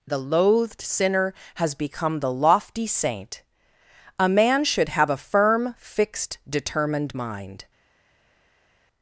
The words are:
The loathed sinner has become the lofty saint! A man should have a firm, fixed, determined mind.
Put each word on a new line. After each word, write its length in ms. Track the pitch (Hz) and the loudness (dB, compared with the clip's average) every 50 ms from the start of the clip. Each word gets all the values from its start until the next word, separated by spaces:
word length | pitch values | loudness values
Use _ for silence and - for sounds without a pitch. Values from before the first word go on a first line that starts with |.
| _ | _
The 100 | - 143 | -6 -6
loathed 640 | 135 131 139 156 165 185 202 220 233 233 220 - - | -6 -4 0 0 2 4 4 4 4 2 -2 -6 -14
sinner 520 | - - - - 196 190 190 190 190 190 190 - - - _ | -10 -8 -2 0 0 2 2 0 0 -2 -4 -10 -20 -20 _
has 200 | - 170 160 139 | -4 -4 -4 -2
become 440 | - 151 143 - - 170 156 160 151 | -4 -8 -8 -6 -4 -2 -2 -2 -2
the 140 | 139 131 127 | -2 -2 -2
lofty 540 | 127 147 160 175 208 - - _ 226 226 | 2 4 4 4 4 2 -6 _ -8 -6
saint! 560 | 208 - - - 139 113 101 95 _ - - _ _ _ _ _ _ _ _ _ _ _ - - - _ | -4 -4 -2 -2 -4 -4 -6 -12 _ -18 -18 _ _ _ _ _ _ _ _ _ _ _ -20 -20 -16 _
A 100 | - 190 | 0 2
man 360 | 185 190 208 220 240 262 277 302 | 4 4 4 4 4 2 0 0
should 260 | - - 208 160 147 | -2 0 0 0 0
have 220 | - 160 151 147 | 2 2 2 2
a 80 | 139 135 | 2 -6
firm, 560 | - - - 202 202 214 226 233 240 247 240 _ | -6 0 2 2 4 4 2 0 -2 -6 -8 _
fixed, 600 | - - - - 214 - - - - - - - _ - | -20 -6 -2 -2 -2 -2 -2 -12 -10 -10 -12 -16 _ -6
determined 680 | 143 143 139 - - 156 151 151 151 147 147 139 - | -6 -4 -4 -4 -4 -2 -2 -2 -2 -2 -4 -4 -6
mind. 520 | 127 120 113 107 101 98 95 98 95 - _ _ _ _ _ _ _ _ _ _ _ _ _ _ _ _ _ _ _ _ _ _ _ _ _ _ _ | -8 -8 -8 -8 -10 -12 -14 -16 -18 -20 _ _ _ _ _ _ _ _ _ _ _ _ _ _ _ _ _ _ _ _ _ _ _ _ _ _ _